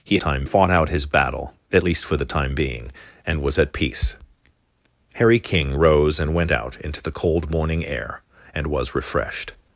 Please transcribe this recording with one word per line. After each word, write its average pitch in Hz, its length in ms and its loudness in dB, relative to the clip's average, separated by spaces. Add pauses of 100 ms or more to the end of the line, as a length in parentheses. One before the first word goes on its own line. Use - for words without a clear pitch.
He 101 140 0
time 69 280 0
fought 92 260 4
out 85 200 4
his 73 160 -2
battle, 67 480 -2 (180)
at 92 120 4
least - 240 0
for - 120 -2
the 69 80 -2
time 69 280 -2
being, 62 380 -4 (340)
and 80 160 -2
was 71 160 0
at 76 160 2
peace. - 440 -2 (1000)
Harry 117 240 4
King 71 360 -2
rose 76 440 4
and 78 140 0
went 82 180 0
out 62 300 -4
into 76 200 -8
the - 100 -6
cold 82 400 -2
morning 80 340 -2
air 69 360 -8 (320)
and 73 140 -6
was 69 280 -4
refreshed. - 580 -4 (220)